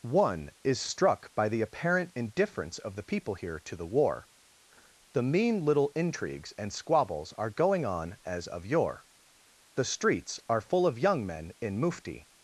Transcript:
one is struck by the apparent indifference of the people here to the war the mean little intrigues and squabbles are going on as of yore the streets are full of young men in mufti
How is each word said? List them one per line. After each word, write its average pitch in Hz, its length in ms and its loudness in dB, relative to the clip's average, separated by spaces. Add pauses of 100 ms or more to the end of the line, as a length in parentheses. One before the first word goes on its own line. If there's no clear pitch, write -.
one 117 500 2 (120)
is 131 180 2
struck - 540 2
by 107 120 4
the 113 140 0
apparent 175 540 0
indifference 117 640 -2
of 101 160 -8
the 101 80 -8
people 190 320 -4
here 82 260 -6
to - 160 -12
the 85 100 -8
war 95 440 0 (840)
the 123 100 0
mean 185 440 2
little 143 280 4
intrigues 87 640 -4
and 104 140 -6
squabbles 95 640 0
are 110 160 -4
going 175 340 2
on 90 400 -4
as 87 240 -6
of 87 180 -10
yore 98 400 0 (680)
the 131 80 2
streets - 640 0
are 113 140 2
full 180 260 2
of 117 100 0
young 147 280 2
men 82 340 -8
in 104 220 -2
mufti 120 480 -4 (140)